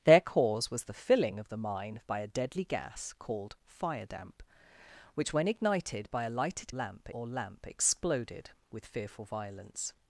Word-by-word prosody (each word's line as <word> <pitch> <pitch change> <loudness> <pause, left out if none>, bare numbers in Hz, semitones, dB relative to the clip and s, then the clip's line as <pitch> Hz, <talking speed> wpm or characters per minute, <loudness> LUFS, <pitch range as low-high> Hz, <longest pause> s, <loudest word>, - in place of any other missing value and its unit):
Their 160 +3 +13
cause 110 -8 +3
was 120 0 -3
the 100 - -11
filling 215 - +5
of 105 0 -10
the 110 - -7
mine 105 +1 -5
by 105 -2 -1
a 105 - -6
deadly 130 - -2
gas, - - -5
called 105 -1 -7
"fire - - -4
damp," - - -12 0.7
which, 150 - 0
when 155 +3 +3
ignited 200 - +1
by 120 -1 -1
a 115 - -2
lighted 125 +6 -2
lamp 120 -5 -7
or 120 -1 -7
lamp, 115 -5 -6
exploded - - +2 0.2
with - - -11
fearful 105 +2 -8
violence. 105 -2 -6
115 Hz, 165 wpm, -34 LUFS, 105-150 Hz, 0.7 s, Their